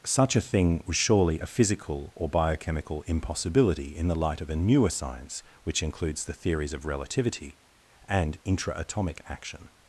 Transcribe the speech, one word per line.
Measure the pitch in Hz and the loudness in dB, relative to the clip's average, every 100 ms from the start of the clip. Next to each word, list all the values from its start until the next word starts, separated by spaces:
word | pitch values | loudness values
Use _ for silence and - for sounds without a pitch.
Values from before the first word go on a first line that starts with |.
Such | - - 131 | 0 2 4
a | 120 | 4
thing | - 101 87 82 - | 2 4 4 2 0
was | |
surely | 82 - 107 87 80 | -2 4 6 6 2
a | 80 | -4
physical | - 101 104 - 71 71 | 2 2 2 -4 -8 -8
or | - 78 | -6 0
biochemical | 82 80 78 - 78 - 76 | 2 2 0 -2 -6 -4 -8
impossibility | 80 80 - 78 90 104 117 80 71 80 | -2 -4 -2 -6 0 4 4 2 -6 -4
in | 87 | -2
the | |
light | 82 80 71 | 0 -2 -4
of | 76 | -6
a | 78 | -2
newer | 95 139 101 | 4 6 4
science | - 69 62 64 - - - | 0 -8 -10 -14 -16 -16 -10
which | - - | -6 -2
includes | 80 - 82 73 | -4 -4 -4 -4
the | - | -8
theories | - 92 80 73 | -4 -2 0 -2
of | 71 | -6
relativity | 76 69 69 - 120 - 71 - _ _ _ _ - | -6 -6 -4 -2 -2 -4 -14 -18 _ _ _ _ -2
and | 98 78 76 | 0 0 -2
intra | - 95 - 82 | -2 -2 -2 -6
atomic | 82 - 92 - - | -6 -4 -4 -6 -12
action. | 64 - - - _ | -12 -12 -16 -20 _